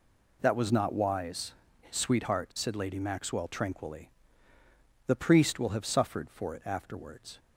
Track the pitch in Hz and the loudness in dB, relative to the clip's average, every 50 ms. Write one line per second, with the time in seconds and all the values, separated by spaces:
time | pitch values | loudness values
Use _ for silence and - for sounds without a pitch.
0 | _ _ _ _ _ _ _ _ - 127 104 120 117 101 120 110 101 95 - 101 | _ _ _ _ _ _ _ _ 2 2 4 4 2 2 2 2 2 0 0 0
1 | 104 98 98 95 90 85 90 - - - - - _ _ _ _ _ - - - | 2 2 0 -2 -4 -6 -8 -10 -10 -12 -14 -20 _ _ _ _ _ -10 -6 -6
2 | - - 127 113 - - 101 92 82 _ - - - 120 104 107 98 98 98 98 | 0 2 0 0 2 0 -2 -2 -2 _ -8 -6 -4 -4 -4 -4 -6 -4 -4 -4
3 | 98 101 95 92 - - - 101 85 - - - 107 95 92 - - 78 76 80 | -4 -4 -4 -6 -6 -4 -4 -4 -4 -6 -4 -4 -2 -2 -2 -6 -8 -10 -10 -12
4 | 82 _ _ _ _ _ _ _ _ _ - _ _ - _ _ _ _ _ _ | -16 _ _ _ _ _ _ _ _ _ -20 _ _ -20 _ _ _ _ _ _
5 | _ - 127 - - - 170 165 143 - - - 127 104 98 113 - - - 135 | _ 0 0 0 6 8 8 8 8 6 0 -4 -4 -2 -2 -4 -4 0 2 2
6 | 123 - - - 78 - - - 107 82 80 - - 104 98 92 - - 117 98 | 2 2 -2 -8 -8 -8 -10 -8 -8 -8 -8 -8 -6 -6 -6 -6 -6 -10 -14 -12
7 | 87 76 78 - - - - - _ _ _ | -12 -14 -16 -16 -18 -18 -20 -20 _ _ _